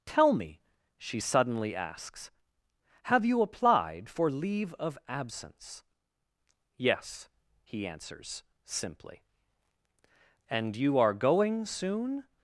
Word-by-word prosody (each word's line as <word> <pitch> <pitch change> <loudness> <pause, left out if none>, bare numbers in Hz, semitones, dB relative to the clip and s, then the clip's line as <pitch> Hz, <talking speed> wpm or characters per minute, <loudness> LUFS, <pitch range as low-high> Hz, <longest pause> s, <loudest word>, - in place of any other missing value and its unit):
"Tell 305 -2 +6
me," 75 - -5 0.4
she - - -6
suddenly 115 -4 +1
asks, - - -9 0.7
"have 250 -2 +4
you 240 -1 +4
applied 120 - +3
for 165 +3 0
leave 185 +6 -3
of 160 -3 -6
absence?" 120 -5 -10 0.9
"Yes," - - -1 0.4
he 105 -2 -7
answers, 80 -5 -11 0.2
simply. - - -7 1.3
"And 110 -2 -2
you 140 +2 +2
are 110 -4 +6
going 210 - +3
soon?" 230 +9 -4
155 Hz, 100 wpm, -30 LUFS, -, 1.3 s, Tell